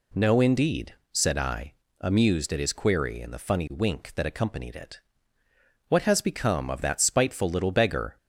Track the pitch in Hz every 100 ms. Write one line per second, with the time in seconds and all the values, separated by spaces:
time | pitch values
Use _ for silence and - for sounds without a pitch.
0 | _ 95 107 117 127 131 156 65 57 -
1 | _ - - 69 65 57 73 _ _ _
2 | 95 101 113 85 69 78 69 - 110 90
3 | 65 58 58 64 - 190 78 69 110 73
4 | - - 78 - 110 69 60 80 82 -
5 | _ _ _ _ _ _ _ _ _ 170
6 | - 202 - - 120 82 65 67 71 76
7 | - - 131 - 92 87 92 92 113 69
8 | 55 _